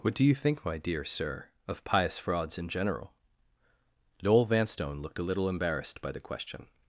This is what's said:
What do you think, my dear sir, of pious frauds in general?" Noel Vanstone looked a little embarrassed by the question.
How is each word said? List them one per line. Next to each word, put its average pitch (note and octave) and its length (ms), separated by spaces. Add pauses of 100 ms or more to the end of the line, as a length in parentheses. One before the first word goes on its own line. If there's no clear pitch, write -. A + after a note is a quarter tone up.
What A#2 140
do C3+ 100
you C#3+ 80
think, D3 320
my D#2+ 140
dear D#2 260
sir, - 440 (180)
of F#2 160
pious F#2 340
frauds E2+ 400
in E2+ 120
general?" F#2 440 (1080)
Noel A2 240
Vanstone G2+ 560
looked - 160
a F2 40
little F#2+ 260
embarrassed E2 520
by C#2+ 100
the C2+ 120
question. - 460 (200)